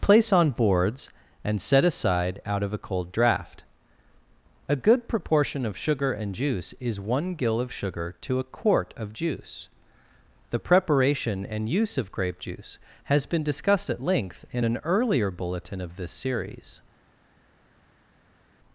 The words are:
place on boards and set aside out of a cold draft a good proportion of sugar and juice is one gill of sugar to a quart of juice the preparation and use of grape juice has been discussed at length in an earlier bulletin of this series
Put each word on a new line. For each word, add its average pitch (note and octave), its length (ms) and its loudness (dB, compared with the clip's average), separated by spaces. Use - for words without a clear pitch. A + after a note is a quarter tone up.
place G#3+ 320 6
on F3 160 6
boards G#2+ 640 2
and G#2+ 180 -2
set C3+ 240 4
aside F#2 580 2
out G2+ 200 -2
of G2+ 100 -2
a G#2 60 -6
cold F2+ 320 -4
draft - 520 0
a D3 80 2
good A3+ 320 4
proportion D3 560 0
of G#2+ 140 -2
sugar C#3+ 340 0
and G#2 220 -4
juice A2+ 460 -4
is A#2 200 -4
one C#3 360 -2
gill A2+ 260 0
of B2 100 -6
sugar F2 500 -6
to B2+ 180 -2
a B2+ 40 -4
quart C#3 540 0
of G#2 160 -8
juice - 560 -6
the A#2 100 -2
preparation C3+ 840 2
and G#2+ 240 -4
use G3+ 300 0
of G#2 120 -6
grape F2+ 280 -2
juice - 400 -12
has C#3+ 200 2
been D#3+ 180 -2
discussed F#3 460 0
at G2+ 120 -4
length C3 500 -2
in B2 140 0
an A#2 200 0
earlier E3+ 480 2
bulletin F2+ 500 -6
of F2 140 -8
this F2+ 160 -6
series - 680 -6